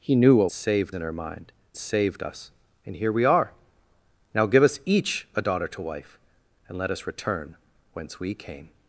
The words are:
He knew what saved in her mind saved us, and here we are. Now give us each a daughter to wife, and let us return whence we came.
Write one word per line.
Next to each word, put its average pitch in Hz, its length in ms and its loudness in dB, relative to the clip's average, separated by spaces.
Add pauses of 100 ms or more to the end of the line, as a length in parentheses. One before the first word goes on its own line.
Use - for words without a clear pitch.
He 139 140 2
knew 127 200 8
what 98 160 4
saved 101 460 -2
in 90 80 -6
her 82 100 -6
mind 82 400 -10 (240)
saved 104 460 -2
us, - 280 -12 (340)
and 98 120 -12
here 110 160 -2
we 117 120 0
are. 160 280 2 (840)
Now 110 120 4
give 131 180 6
us - 200 2
each - 520 -2
a 107 60 -2
daughter 90 260 -2
to - 140 -12
wife, 78 360 -10 (500)
and 98 80 -12
let 92 140 -4
us 90 160 -6
return 80 500 -6 (380)
whence 82 240 -12
we 92 160 -6
came. 76 360 -16 (180)